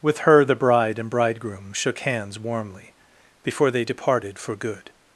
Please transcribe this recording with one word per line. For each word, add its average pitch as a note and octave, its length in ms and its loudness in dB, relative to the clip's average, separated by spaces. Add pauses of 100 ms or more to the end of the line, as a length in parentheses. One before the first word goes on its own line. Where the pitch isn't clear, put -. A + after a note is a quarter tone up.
With D3+ 180 0
her D3+ 240 8
the C3 120 2
bride A#2 420 2
and A2+ 120 -8
bridegroom A2+ 640 -4
shook - 260 -4
hands G#2+ 400 -4
warmly G#2+ 540 -8 (500)
before C#3 260 2
they B2 160 -2
departed A#2+ 540 -2
"for A2+ 160 -8
good." G#2 360 -10 (240)